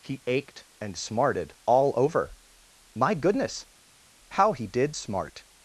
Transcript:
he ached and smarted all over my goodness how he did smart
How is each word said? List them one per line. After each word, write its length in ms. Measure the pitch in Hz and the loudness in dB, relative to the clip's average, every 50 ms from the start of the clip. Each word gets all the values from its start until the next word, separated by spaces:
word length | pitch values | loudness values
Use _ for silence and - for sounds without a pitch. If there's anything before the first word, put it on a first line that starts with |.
| - | -8
he 200 | - 139 - _ | -8 -10 -6 _
ached 400 | 123 127 139 143 - - - - _ _ _ | -2 -2 -2 -2 -6 -20 -20 -20 _ _ _
and 180 | 107 104 85 | -10 -10 -8
smarted 560 | - - - 107 113 139 135 101 92 80 73 - - - | -10 -8 -4 0 2 2 2 2 0 -4 -6 -12 -6 2
all 260 | - 120 131 139 143 - | 4 4 4 4 4 2
over 400 | 117 131 151 165 131 73 - - - - - - - - _ _ _ _ _ _ | 2 0 2 2 -2 -2 -2 -10 -20 -20 -20 -20 -20 -20 _ _ _ _ _ _
my 220 | 110 127 160 214 | 0 0 0 2
goodness 500 | 156 127 180 208 269 208 - - - - - _ _ _ _ _ _ - - _ _ - - | 2 2 2 2 2 -2 -4 -6 -12 -14 -16 _ _ _ _ _ _ -20 -20 _ _ -20 -6
how 200 | - - 196 220 | 2 4 4 4
he 160 | 196 123 113 | 2 -2 -6
did 300 | 98 - 123 135 151 151 | -4 0 0 0 0 -2
smart 500 | - - - 101 92 80 73 - - - _ - _ | -8 -8 -4 -4 -4 -4 -6 -10 -20 -20 _ -20 _